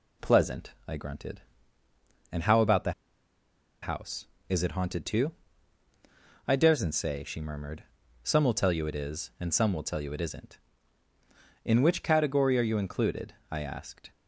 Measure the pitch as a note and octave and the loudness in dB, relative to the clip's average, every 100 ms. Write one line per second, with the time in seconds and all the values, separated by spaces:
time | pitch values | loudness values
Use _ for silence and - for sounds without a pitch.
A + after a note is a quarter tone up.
0 | _ _ - A#2 E2 B1+ - - - D#2 | _ _ 4 4 4 -4 -10 -18 -10 -8
1 | D2 C#2+ D2+ - - _ _ _ _ _ | -8 -8 -10 -12 -16 _ _ _ _ _
2 | _ _ _ E2+ G2+ A2+ A2 G2 F2+ - | _ _ _ -4 2 4 6 2 2 -6
3 | _ _ _ _ _ _ _ _ - D#2 | _ _ _ _ _ _ _ _ -8 -8
4 | - - - _ _ F2+ F2 E2 F2+ F2 | -8 -14 -16 _ _ -2 0 0 -2 -2
5 | - G#2+ D3 - _ _ _ _ _ _ | -2 0 0 -4 _ _ _ _ _ _
6 | _ _ _ _ - C3+ D#3+ D3 F2+ - | _ _ _ _ -2 4 6 6 0 -2
7 | D#2+ C#2+ C#2+ - D#2 D2 D2 D2+ - _ | -4 -4 -6 -8 -6 -6 -8 -10 -14 _
8 | _ _ - D#3 C#3+ G#2+ F#2+ E2 D#2 D2+ | _ _ 0 2 2 2 2 2 -2 -2
9 | C#2+ D#2 - _ F2+ - A2 E2+ - D#2 | -6 -6 -12 _ -4 2 2 0 -2 -4
10 | D2 D2 E2+ C#2 - - _ _ _ _ | -4 -4 -4 -6 -16 -20 _ _ _ _
11 | _ _ _ _ - _ - A2+ C#3+ - | _ _ _ _ -20 _ 0 4 4 0
12 | - D#3 D3+ C#3 C3+ B2+ A#2 A2 F#2+ - | 0 2 2 2 2 2 2 0 -2 0
13 | G#2+ - - - _ D#2 C#2+ C#2+ - - | 0 -2 -10 -14 _ -6 -4 -8 -12 -18
14 | - _ | -20 _